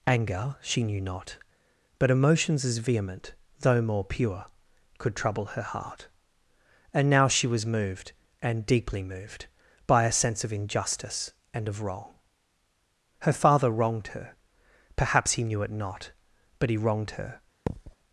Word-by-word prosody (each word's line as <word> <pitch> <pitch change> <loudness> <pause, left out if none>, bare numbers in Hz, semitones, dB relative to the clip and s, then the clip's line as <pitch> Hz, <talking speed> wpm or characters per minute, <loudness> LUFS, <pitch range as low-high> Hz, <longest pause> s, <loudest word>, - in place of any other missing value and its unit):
Anger 120 +1 +1
she 125 - 0
knew 105 -3 -3
not; 95 -1 -8 0.6
but 130 - +4
emotions 145 +2 +4
as 120 -2 0
vehement, 105 -6 -3 0.2
though 125 -3 +4
more 105 -3 -1
pure, 95 -1 -3 0.5
could - - -3
trouble - - -2
her - - -7
heart. - - -9 0.8
And 140 0 +3
now 135 -1 +7
she 130 - +4
was 120 -3 -1
moved, 105 -5 -4 0.3
and 115 -2 -2
deeply 110 -4 0
moved, 95 +2 -12 0.4
by 120 -1 +6
a 115 - +1
sense 115 -1 +2
of 125 - -5
injustice 105 0 -3 0.2
and 115 -2 -5
of 110 0 -6
wrong. 95 -1 -8 1.1
Her - - +3
father 145 -3 +6
wronged 115 -2 -1
her - - -13 0.6
perhaps - - +4
he 120 - 0
knew 110 -2 -2
it 105 - -5
not; 105 -3 -8 0.5
but - - 0
he 110 - +1
wronged 110 -2 -1
her. - - -11
115 Hz, 145 wpm, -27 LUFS, 105-125 Hz, 1.1 s, now